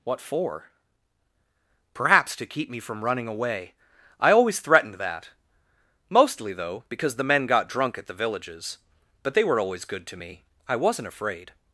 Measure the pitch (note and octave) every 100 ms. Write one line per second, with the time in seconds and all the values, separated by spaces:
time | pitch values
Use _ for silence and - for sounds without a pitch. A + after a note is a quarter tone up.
0 | - B2+ - D3+ E3+ D#2+ - _ _ _
1 | _ _ _ _ _ _ _ _ _ -
2 | C3+ F#3+ - - A2+ D3 D#3+ A#2+ - G#2+
3 | A#2 B2+ A2+ G#2+ A#2+ G#2 F2+ _ _ _
4 | _ _ C#3 A3 A#3+ F#3+ - D#3 G#2+ F#2+
5 | F#2+ E2 - _ _ _ _ _ _ _
6 | _ G#3 C#4 - G#2+ F2+ F2 G2+ _ A#2+
7 | D#3 A2+ C3+ C#3+ B2+ A#2+ F#2 B2 C3 G#2
8 | - F#2 A2+ G2 - E2 - - _ _
9 | _ _ C3+ G#3+ G#3+ A#2 F#2+ F2+ - F#2+
10 | F2 F2+ F2 F2+ _ _ - A#2+ F3+ -
11 | G#2 - G#2 F2 F2+ _ _